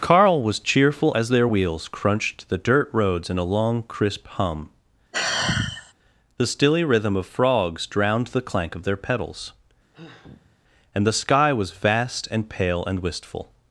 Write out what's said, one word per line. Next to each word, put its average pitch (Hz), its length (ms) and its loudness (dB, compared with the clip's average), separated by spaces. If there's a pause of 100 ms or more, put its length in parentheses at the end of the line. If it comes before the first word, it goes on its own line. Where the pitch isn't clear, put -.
Carl 180 400 4
was 107 180 0
cheerful 143 540 2
as 113 160 0
their 120 180 4
wheels 95 440 0
crunched - 640 -2
the 92 80 -2
dirt 127 340 2
roads 95 380 0
in 92 80 -2
a 90 60 0
long, 113 380 0
crisp - 460 -4
hum. 78 400 -4 (1700)
The 120 80 2
stilly 156 360 2
rhythm 110 320 2
of 92 120 -2
frogs 110 580 0
drowned 107 420 0
the 131 140 -4
clank 85 320 -4
of 87 100 -10
their 98 140 -2
pedals, 92 560 -8 (1400)
and 101 120 2
the 107 80 2
sky 143 400 2
was 101 180 -2
vast 117 580 -2
and 110 200 -2
pale 87 340 -2
and 95 160 -4
wistful. - 540 -8 (160)